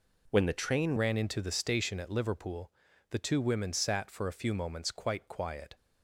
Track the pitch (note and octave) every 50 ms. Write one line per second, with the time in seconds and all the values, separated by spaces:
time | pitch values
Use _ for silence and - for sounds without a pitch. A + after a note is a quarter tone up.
0 | _ _ _ _ _ - - G#2 F#2+ F2 E2 - - - C3 C#3+ D#3+ E3 C#3+ A2
1 | A2+ A2+ A2 A2 A2 G#2+ - G#2+ F#2+ F#2 - - - - A#2+ A#2 G#2+ - G2+ F2+
2 | F2 D#2 G2 A#2 A#2 A2+ G2+ - - F#2+ F2 E2+ F2+ - _ _ _ _ _ _
3 | _ _ - A2 - - D3+ C#3+ A#2+ B2 A#2 G#2+ G2+ F#2 F2 - - - G#2 G2+
4 | - - - - G#2 F#2 - - - A2+ G#2+ F#2+ F2 E2+ E2 E2 D#2+ - - -
5 | - A#2 G#2+ G2+ - _ - - F2+ E2 D2+ C#2+ D2 - - _ _ _ _ _